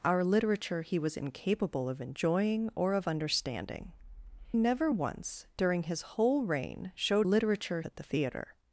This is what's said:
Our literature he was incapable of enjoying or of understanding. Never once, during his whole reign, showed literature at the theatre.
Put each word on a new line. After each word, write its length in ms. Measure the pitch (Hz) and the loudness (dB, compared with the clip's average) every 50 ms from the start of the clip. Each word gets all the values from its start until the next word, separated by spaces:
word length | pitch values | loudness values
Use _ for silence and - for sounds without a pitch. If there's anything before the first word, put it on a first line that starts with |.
| - | 2
Our 200 | 175 180 180 180 | 2 2 4 4
literature 580 | 180 196 220 226 214 208 202 - - 175 165 | 4 4 4 4 2 0 0 -2 -4 -4 -4
he 160 | 160 - 190 | -2 0 0
was 180 | 170 151 156 - | 0 0 0 -2
incapable 720 | - 143 139 - - - 185 202 - - 160 - 139 127 | -2 -6 -6 -8 -4 0 0 0 2 0 -2 0 -2 -2
of 140 | 127 131 139 | -2 -4 -4
enjoying 720 | 120 123 135 - - 165 165 185 208 214 220 220 226 220 - | -8 -8 -4 0 2 2 4 4 2 2 0 0 -2 -2 -2
or 180 | - 180 190 196 | 0 0 2 2
of 140 | 196 180 | 0 0
understanding. 880 | 170 156 156 156 156 - - - 139 120 90 92 - - - - 175 - - - - - - - - - - - - - | 0 -2 0 0 0 -2 -2 -2 -2 -4 -4 -6 -6 -8 -10 -10 -12 -14 -16 -16 -16 -16 -16 -16 -16 -16 -16 -8 -2 2
Never 360 | 226 226 233 254 254 320 320 | 4 4 4 4 2 2 2
once, 560 | 262 185 143 - - - - - - - - - _ | 2 2 0 -2 -2 -4 -10 -10 -12 -12 -16 -16 _
during 280 | - 190 180 180 175 165 | 0 2 2 2 2 0
his 180 | 156 170 156 | -2 -4 -4
whole 420 | - - - - 220 247 277 294 254 | -6 -8 0 2 4 4 4 2 2
reign, 480 | 185 156 139 - - - - - 185 - | 0 0 -2 -2 -6 -8 -10 -10 -12 -8
showed 340 | - - - 202 208 214 | -6 0 2 4 4 4
literature 580 | 185 196 214 - 214 208 196 - - 175 165 160 | 6 4 4 4 2 0 -2 -2 -4 -4 -4 -4
at 120 | - _ | -8 _
the 60 | - - | -12 -6
theatre. 520 | - - 156 143 127 - - - - - _ _ _ | -2 0 0 0 0 -2 -6 -10 -10 -14 _ _ _